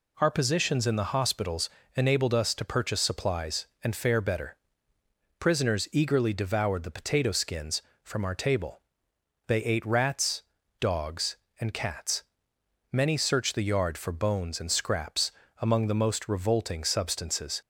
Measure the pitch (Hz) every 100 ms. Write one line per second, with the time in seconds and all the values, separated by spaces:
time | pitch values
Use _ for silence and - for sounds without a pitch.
0 | _ - 151 156 127 170 - 135 117 110
1 | 98 135 127 - 92 82 - - _ -
2 | 131 135 131 117 110 - - 127 - 101
3 | - - 101 87 80 - - _ 120 -
4 | 123 117 101 87 71 - _ _ _ _
5 | _ _ _ _ 170 160 127 107 - 143
6 | 151 139 117 98 95 107 104 92 85 -
7 | - 147 123 90 - 85 76 - _ _
8 | - 110 95 92 139 131 78 - _ _
9 | _ _ _ _ - 113 113 113 107 117
10 | 131 - - - _ _ _ _ 107 85
11 | 76 85 - - _ _ 113 - 101 82
12 | - - _ _ _ _ _ _ _ 123
13 | 143 151 - 135 - - 101 101 87 80
14 | - 82 107 101 85 82 82 - - 92
15 | 76 - - - _ _ 113 113 110 107
16 | 110 - - 98 98 113 - 82 - -
17 | 90 - 85 - 73 -